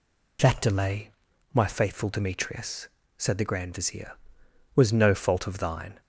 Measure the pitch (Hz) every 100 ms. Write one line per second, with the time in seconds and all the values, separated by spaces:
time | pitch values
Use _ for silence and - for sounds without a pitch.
0 | _ _ _ - 131 - 117 98 98 101
1 | - _ _ _ _ 127 98 - 104 -
2 | 104 101 95 90 - - - - - _
3 | _ _ - 98 107 98 90 87 - -
4 | - - - - - _ _ - 113 113
5 | 107 95 - 90 - 95 87 82 92 101